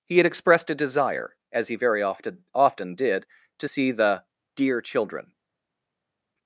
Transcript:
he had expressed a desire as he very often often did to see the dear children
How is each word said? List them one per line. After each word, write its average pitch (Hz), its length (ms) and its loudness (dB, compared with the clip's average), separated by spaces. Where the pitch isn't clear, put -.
he 175 120 0
had 170 80 6
expressed 165 440 2
a 160 60 -2
desire 131 640 -2
as 117 160 -2
he 120 80 -6
very 110 260 0
often 98 420 -4
often 113 420 0
did 98 320 -2
to - 100 -6
see 131 240 -2
the 104 340 0
dear 131 260 0
children 101 540 -6